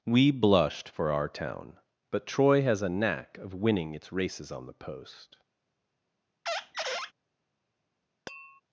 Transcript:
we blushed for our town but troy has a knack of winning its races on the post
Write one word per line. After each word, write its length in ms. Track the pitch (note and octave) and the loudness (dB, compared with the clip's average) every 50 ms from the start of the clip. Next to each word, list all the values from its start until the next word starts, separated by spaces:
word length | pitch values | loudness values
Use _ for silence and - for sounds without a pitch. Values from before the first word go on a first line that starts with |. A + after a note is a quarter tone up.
| _ | _
we 260 | A2+ A#2+ B2 C3+ C#3+ | 4 4 6 6 6
blushed 580 | C#3 C3 G#2+ G#2 G2 F2+ D#2 D2 - - - - | 4 4 6 6 6 6 6 2 -2 -8 -16 -14
for 220 | _ - E2+ D2+ | _ -4 -2 0
our 180 | D2 D2 D2 D2+ | 0 0 -2 -4
town 460 | - - F2 C2 G1+ G1+ - B1 - _ _ _ _ _ _ _ | -6 -8 -8 -8 -8 -10 -14 -16 -20 _ _ _ _ _ _ _
but 160 | - G#2+ - | -6 -6 -6
troy 360 | - - - C3+ C#3 C#3 C#3 | -4 0 2 4 6 4 4
has 200 | C3+ C3 A2 G2 | 4 2 0 0
a 80 | G2+ F2+ | 0 -2
knack 480 | F2+ G2 A2+ G#2 E2 C2 B1 _ - | -2 -2 -2 -2 -2 -4 -8 _ -18
of 160 | - E3+ G2 F#2+ | -16 -14 -12 -8
winning 400 | F#2 G2+ A2+ G#2+ F#2 D#2+ D#2 D2+ | 0 2 2 2 2 0 -4 -10
its 180 | D2+ - - | -12 -14 -8
races 380 | F2+ F#2 F#2 E2+ - - D2+ C#2+ | -4 -4 -4 -4 -6 -10 -14 -14
on 160 | D2 C2 B1+ | -14 -14 -14
the 80 | B1 - | -16 -18
post 640 | _ - - C#2+ C2 B1 - - - - _ - _ _ _ _ _ _ _ _ _ _ _ _ _ _ _ _ _ _ _ _ _ _ - D#5+ G5 - _ _ - D#5+ C5 B4+ E5+ - - _ _ _ _ _ _ _ _ _ _ _ _ _ _ _ _ _ _ _ _ _ _ _ - C6+ C6+ C6+ C6+ C6+ C6+ _ _ | _ -14 -14 -12 -14 -16 -18 -20 -20 -20 _ -20 _ _ _ _ _ _ _ _ _ _ _ _ _ _ _ _ _ _ _ _ _ _ -8 -8 -8 -8 _ _ -8 -6 -6 -6 -6 -8 -12 _ _ _ _ _ _ _ _ _ _ _ _ _ _ _ _ _ _ _ _ _ _ _ -16 -16 -16 -20 -20 -20 _ _ _